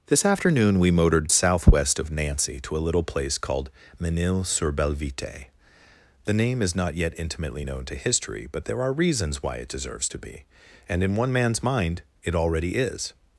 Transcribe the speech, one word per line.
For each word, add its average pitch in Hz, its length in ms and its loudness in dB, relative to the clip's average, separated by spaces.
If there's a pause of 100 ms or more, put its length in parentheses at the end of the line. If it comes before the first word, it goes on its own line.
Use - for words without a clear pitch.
This - 180 4
afternoon 107 540 4
we 90 120 6
motored 82 400 4
southwest 85 720 4
of 73 100 -6
Nancy 71 520 -4
to - 140 -6
a 80 40 0
little 80 240 2
place 69 340 -4
called 67 320 -4 (300)
Menil 87 440 0
sur 82 280 -2
Belvitte. 71 760 -4 (800)
The 104 80 0
name 117 300 2
is 90 120 0
not 90 200 0
yet 82 240 -2
intimately 73 440 -6
known 67 260 -6
to 67 100 -8
history, - 540 -4
but - 160 -8
there 110 140 -4
are 131 120 -2
reasons 120 500 0
why 64 140 -4
it 60 120 -10
deserves 65 400 -8
to - 100 -10
be, - 260 -16 (420)
and 95 160 0
in 98 120 2
one 123 180 2
man's 120 300 2
mind 95 400 0 (200)
it 87 120 -2
already 82 400 0
is. - 380 -4 (260)